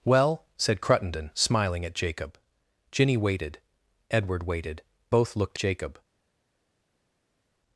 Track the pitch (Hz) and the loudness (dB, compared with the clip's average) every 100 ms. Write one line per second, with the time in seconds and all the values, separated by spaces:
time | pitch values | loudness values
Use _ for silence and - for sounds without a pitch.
0 | 123 131 143 160 _ - - 101 - 127 | 4 4 4 -2 _ -4 -2 -2 4 2
1 | 90 80 78 - - 113 98 85 85 - | 2 -8 -8 -2 0 2 0 -2 -6 -4
2 | 87 78 73 _ _ _ _ _ _ - | -6 -6 -10 _ _ _ _ _ _ 2
3 | 135 120 104 95 76 - _ _ _ _ | 2 4 0 -2 -6 -10 _ _ _ _
4 | _ 113 98 90 87 85 82 78 _ _ | _ 0 0 -4 -2 -4 -6 -10 _ _
5 | _ 120 117 104 98 - 98 92 76 - | _ 2 2 0 -4 -2 -2 -2 -6 -12
6 | _ _ _ _ _ _ _ _ _ _ | _ _ _ _ _ _ _ _ _ _
7 | _ _ _ _ _ _ _ | _ _ _ _ _ _ _